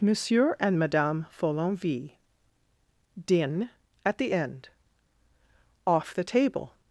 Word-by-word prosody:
Monsieur 230 +7 +4
and 195 -4 +2
Madame 155 0 +1
Follenvie 160 -3 -2 1.1
din 175 - +1 0.3
at 200 +1 +1
the 255 - -1
end 145 -7 -3 1.2
off 165 -2 +2
the 180 - -1
table. 250 +7 0
175 Hz, 95 wpm, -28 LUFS, 155-205 Hz, 1.2 s, Monsieur